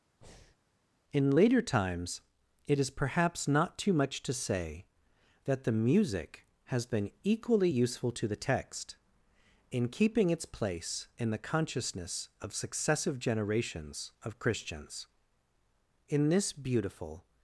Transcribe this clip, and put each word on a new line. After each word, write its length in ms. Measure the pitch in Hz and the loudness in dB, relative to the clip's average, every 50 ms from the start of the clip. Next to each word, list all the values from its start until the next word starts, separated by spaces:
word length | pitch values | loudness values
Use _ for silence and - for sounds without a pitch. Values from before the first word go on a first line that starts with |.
| _ _ _ _ - - - - - _ _ _ _ _ _ _ _ _ _ _ _ _ | _ _ _ _ -20 -20 -20 -20 -20 _ _ _ _ _ _ _ _ _ _ _ _ _
In 240 | - 143 139 139 139 | 0 2 4 6 8
later 260 | 156 196 240 262 240 | 8 8 8 6 4
times 600 | - - - 113 95 92 90 87 87 - - - _ _ _ _ _ _ _ _ _ | 2 2 2 2 2 2 -2 -4 -4 -6 -8 -12 _ _ _ _ _ _ _ _ _
it 120 | - 147 139 | 0 2 2
is 120 | 135 131 | 2 -2
perhaps 560 | - - 147 127 - 175 170 170 - - - | 0 -4 -4 0 2 2 2 2 0 -2 -2
not 300 | 151 139 151 170 - - | 2 2 2 2 0 -4
too 160 | - - 208 | -2 0 2
much 300 | 185 147 139 135 - - | 4 4 2 0 -2 -8
to 100 | - - | -6 -6
say 540 | 127 - - - 104 92 85 80 76 85 - _ _ _ _ _ _ _ _ _ _ _ _ | -6 -4 -2 -2 -2 -2 -2 -6 -8 -12 -16 _ _ _ _ _ _ _ _ _ _ _ _
that 200 | - 135 127 - | -4 -4 -2 0
the 80 | 131 | 0
music 760 | 113 110 110 120 147 214 214 143 98 87 73 - - - _ _ _ _ _ | 0 2 4 4 4 4 4 2 0 -4 -4 -8 -14 -20 _ _ _ _ _
has 220 | - 131 120 117 | -4 -4 -4 -2
been 240 | - 120 107 101 98 _ _ | 0 -2 -2 -2 -2 _ _
equally 460 | _ 196 226 226 - - 233 208 190 | _ 0 0 0 2 0 2 4 4
useful 460 | 175 135 120 123 120 - - - 120 | 2 4 2 2 2 0 -2 -4 -4
to 160 | 120 - - 107 | -2 -2 -4 -4
the 80 | 104 | -4
text, 600 | - - - 131 98 - _ - - - - - _ _ _ _ _ _ _ _ _ _ _ _ _ _ _ | -4 0 0 0 0 -2 _ -12 -12 -12 -12 -16 _ _ _ _ _ _ _ _ _ _ _ _ _ _ _
in 160 | - 123 120 120 | -2 -2 -2 -2
keeping 420 | - - 208 220 220 233 202 170 | 2 2 2 4 4 2 2 2
its 140 | 170 160 - | 2 0 -4
place 640 | - - - 117 101 87 85 - - - - - - _ - | -14 -6 -4 -2 -2 -2 -4 -6 -8 -10 -10 -10 -14 _ -4
in 120 | 120 113 | -2 -2
the 80 | 110 104 | -2 -4
consciousness 880 | - - - 160 160 - - 131 - - - 98 87 85 - - - - _ _ | -4 -4 -2 -2 -2 -2 -4 -6 -6 -6 -8 -8 -8 -8 -8 -10 -10 -12 _ _
of 120 | - 104 - | -12 -10 -8
successive 640 | - - 110 - - - - 151 - - 165 143 123 | -8 -10 -8 -8 -4 0 0 0 0 0 -4 -4 -2
generations 920 | - 131 113 110 107 101 107 117 120 - - 82 76 73 69 - - - _ _ - | -2 -2 0 0 0 0 0 0 -2 -2 -8 -10 -10 -10 -12 -12 -12 -14 _ _ -12
of 160 | 117 - _ | -12 -12 _
Christians. 680 | - 123 104 - - - 85 76 76 - - - - _ _ _ _ _ _ _ _ _ _ _ _ _ _ _ _ _ _ _ _ _ | 0 0 0 0 -6 -10 -12 -12 -12 -14 -14 -16 -16 _ _ _ _ _ _ _ _ _ _ _ _ _ _ _ _ _ _ _ _ _
In 200 | 147 147 147 151 | 0 2 4 4
this 240 | 165 202 196 - | 4 2 2 0
beautiful 720 | - 147 131 131 123 113 101 95 - - 90 78 78 80 _ _ _ _ | -8 -8 -4 0 2 2 2 0 -6 -8 -10 -10 -10 -12 _ _ _ _